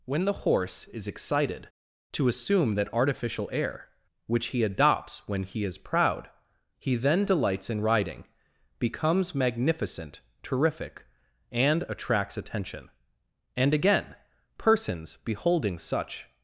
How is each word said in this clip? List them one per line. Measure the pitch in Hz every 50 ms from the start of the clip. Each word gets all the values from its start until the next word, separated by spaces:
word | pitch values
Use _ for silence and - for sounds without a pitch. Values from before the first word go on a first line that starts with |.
| _
'When | - 135 160 185
the | 202 196 - -
horse | 180 131 98 92 90 - - -
is | - - 113 95
excited | 101 - - - - 143 143 151 110 87 69 - - _ _ _ _ _ _ _ _ -
to | - 139
assume | 123 120 - - - 202 190 151 113 104
that | 104 104 - -
artificial | 117 131 143 131 - - 113 - - 101 -
air | - 139 147 80 - - - _ _ _ _ _ _ _ _
which | - 117 117 -
he | - - 123 113
adopts | 101 98 - 139 151 117 - - - - - -
when | - 101 95 95
he | 95 - 110 101
is | 95 87
proud, | - - - - 170 170 117 85 - - - _ _ _ _ _ _ _ _ _ _
he | - 135 127
then | 117 110 139 160 190 202
delights | 196 190 156 120 101 95 95 - -
in | 113 107
riding, | 104 110 113 110 95 90 67 60 - _ _ _ _ _ _ _ _ _ _ _
becomes | 117 117 - - - 156 170 190 185 - -
magnificent, | 139 131 127 117 117 123 151 160 - - - - - 82 73 - - _ _ _ _
terrific, | - - 135 127 147 160 151 - 80 - - - - _ _ _ _ _ _ _ _ _
and | 120 120 131 143 156 170 - -
attracts | 107 - - - 120 104 98 - -
attention! | 107 92 - - 107 95 - - 76 65 - _ _ _ _ _ _ _ _ _ _ _ _ _
And | - 127 143 147
again, | 151 151 196 196 117 - - - - _ _ _ _ _ _ _
'persons | - - 220 220 214 - - 92 82 80 - -
beholding | - _ 120 107 - - 170 175 165 120 101 87 82
such | - - 135 110 82 - - - - _ _ _